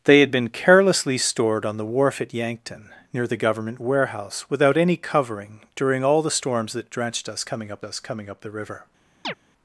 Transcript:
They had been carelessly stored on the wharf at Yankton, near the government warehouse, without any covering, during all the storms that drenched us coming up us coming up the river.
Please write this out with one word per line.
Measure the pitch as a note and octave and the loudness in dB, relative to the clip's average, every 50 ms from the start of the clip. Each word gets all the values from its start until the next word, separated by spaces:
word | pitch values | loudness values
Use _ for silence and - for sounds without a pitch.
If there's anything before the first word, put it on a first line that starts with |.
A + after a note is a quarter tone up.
| _ | _
They | - C#3+ C#3+ | 8 8 8
had | C#3+ C#3 | 8 6
been | B2+ B2+ A#2+ A2+ | 2 -2 -2 -2
carelessly | - - - F3+ F#3 F#3+ G3 F#3+ E3 - - C#3+ C3 A#2+ | -6 0 6 8 8 8 8 4 2 0 -2 -2 -2 -2
stored | - - - - A#2 A2 A2 G#2+ G2+ | -2 -2 0 0 0 2 0 0 -2
on | G#2+ G#2+ | -4 -6
the | A2 G#2+ | -6 -6
wharf | A2 A#2 C3 C#3 C3+ C3 - | -4 0 2 2 2 0 -2
at | C3 - - | -10 -8 -6
Yankton, | A#2 A#2 A#2 A#2 A2+ _ - - A2 G#2+ - - - _ _ - | -6 -6 -6 -6 -8 _ -18 -18 -18 -20 -20 -20 -20 _ _ -6
near | B2 A#2+ | -4 -2
the | A#2 B2 | -2 -2
government | G#2 B2+ A2+ G#2+ A2 A2 A2 A#2+ A#2+ | 0 0 0 0 0 -6 -8 -10 -8
warehouse, | A#2 B2 C3+ C#3 C3+ B2+ A#2 G#2+ G2+ F#2+ - - - _ | -4 -2 0 0 0 0 -2 -10 -10 -10 -12 -12 -6 _
without | C#3+ C3 D3 C#3 C#3 | 0 4 4 4 4
any | D#3+ E3+ F3+ F3 | 4 2 2 0
covering, | - - - - D3+ C3+ A#2+ A2 G2+ G2+ G#2 G#2+ G#2 - _ _ | -2 -4 -2 0 0 0 -2 -8 -12 -12 -16 -20 -20 -20 _ _
during | - C#3 C3+ C3 C3 C3 | -4 -2 -2 0 0 2
all | C#3 D3 D#3+ D#3 | 2 2 2 2
the | D#3 | 0
storms | - - - C#3+ B2 A#2 A2 G#2+ - | -4 -4 -2 -2 -2 -2 -2 -4 -8
that | A#2+ G#2+ _ | -10 -10 _
drenched | - B2+ A#2+ A#2 A2+ - - - | -6 -6 -6 -4 -6 -8 -10 -8
us | G#2+ - | -10 -10
coming | - - C3+ A#2 G#2+ G#2 | -8 -8 -8 -10 -8 -12
up | G#2 - - | -12 -14 -12
us | G#2 - - | -12 -12 -14
coming | - - B2+ G#2+ G#2 | -10 -10 -12 -12 -10
up | G2+ G2 _ | -14 -16 _
the | - A2 | -14 -12
river. | G#2 G#2+ G#2 - G#2 - - _ _ _ _ _ _ _ _ - - _ _ _ _ _ | -12 -12 -12 -12 -14 -16 -16 _ _ _ _ _ _ _ _ -14 -14 _ _ _ _ _